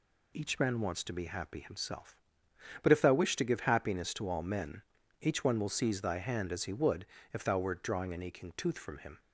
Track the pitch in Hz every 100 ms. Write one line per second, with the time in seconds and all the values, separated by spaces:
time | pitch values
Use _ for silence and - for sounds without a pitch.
0 | _ _ _ - 151 - 131 120 101 85
1 | - 90 85 95 80 78 - 95 - -
2 | - - _ _ _ _ - - 139 147
3 | 147 139 180 - 120 117 - 117 - 92
4 | 87 - 98 85 87 101 76 104 _ _
5 | _ _ 156 - 135 117 101 - 117 95
6 | 92 87 113 117 92 87 - 104 151 85
7 | - - - 113 - 98 95 90 - 95
8 | 92 87 90 - 90 - 175 160 - 71
9 | 73 76 _